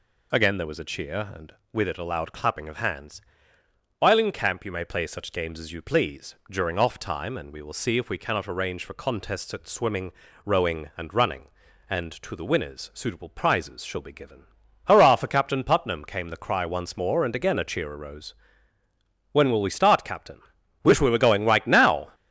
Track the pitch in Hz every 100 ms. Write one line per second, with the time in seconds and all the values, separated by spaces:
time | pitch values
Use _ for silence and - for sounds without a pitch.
0 | _ _ _ 131 101 98 80 76 76 -
1 | 73 92 101 90 80 _ _ 110 95 85
2 | 85 85 85 - 117 - 78 78 110 71
3 | 73 - _ _ _ _ _ _ _ _
4 | 165 220 214 - 104 90 98 85 87 90
5 | 82 - - - 82 82 80 82 - 156
6 | 90 71 - - - 92 85 90 123 -
7 | - 73 90 127 71 76 76 - - 117
8 | 120 95 - 107 95 90 92 90 - -
9 | - 110 - 98 - 104 - - 117 101
10 | 92 _ - - - 95 87 80 76 -
11 | 80 98 113 65 - _ _ _ _ 92
12 | 82 - - 78 90 156 78 65 - -
13 | 123 87 85 - 170 107 73 65 - 87
14 | 73 - 69 67 _ _ _ _ - 208
15 | 151 120 - 139 - 135 127 160 113 82
16 | 76 98 85 85 - 98 87 90 87 -
17 | 90 156 135 - 180 131 80 - 76 73
18 | 73 76 - _ _ _ _ _ _ _
19 | _ _ _ 147 139 113 98 - 196 190
20 | - 87 - - _ _ _ _ 151 -
21 | 135 117 123 101 110 110 - 190 202 76
22 | 71 _ _